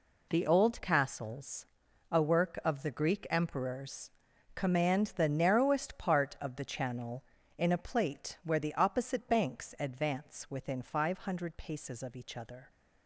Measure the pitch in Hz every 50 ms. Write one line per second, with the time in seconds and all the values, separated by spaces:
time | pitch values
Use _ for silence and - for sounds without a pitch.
0 | _ _ _ _ _ _ - 165 - - 165 185 208 233 233 - - - 175 147
1 | 135 - - - 120 107 117 143 135 - - - - _ _ _ _ _ _ _
2 | _ _ 170 165 156 147 165 165 180 180 - - - 165 147 139 139 151 120 -
3 | 151 160 196 - - - 165 165 170 - - 139 127 127 127 135 139 135 - -
4 | - - _ _ _ _ _ _ _ _ - - 202 180 180 175 170 180 185 196
5 | 214 - - - 165 147 147 156 165 180 202 233 262 277 285 262 - - - -
6 | - - 160 143 139 131 - - - 135 123 - 139 - - - 139 127 120 120
7 | 120 117 120 135 - _ _ _ _ _ _ - 170 175 175 170 - - - 240
8 | 202 143 143 - - - - - _ 160 160 156 139 151 - 151 175 196 - 254
9 | 226 - - 233 - - 233 226 185 131 123 - - - - - 151 135 123 127
10 | 151 151 139 131 151 - - - - - 139 135 - - 135 127 120 - - 151
11 | 151 165 185 - - 202 185 170 175 170 - - - - 156 147 - - 127 120
12 | 135 123 123 127 - - - 123 113 - 123 127 135 - _ _ _ _ _ _
13 | _